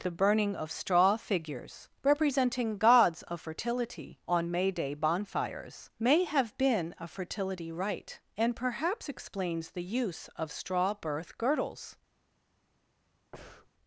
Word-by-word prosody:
The 180 - 0
burning 200 +3 +3
of 155 -2 -6
straw 185 +4 +4
figures, 160 - -5 0.2
representing 260 -6 +2
gods 225 -7 +7
of 170 0 -7
fertility, 235 +10 -5
on 170 -1 +1
May 185 +2 +2
Day 165 -6 -3
bonfires 165 +7 -3
may 285 +10 +5
have 270 -9 0
been 220 -11 +2
a 170 - -7
fertility 185 -2 -5
rite, 190 +3 -5 0.2
and 230 +2 +2
perhaps 295 - -2
explains 175 -10 -5
the 175 0 -7
use 230 -6 -3
of 160 -2 -4
straw 185 +2 0
birth 160 -5 -6
girdles. 270 +6 -1
195 Hz, 120 wpm, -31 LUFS, 170-240 Hz, 0.2 s, gods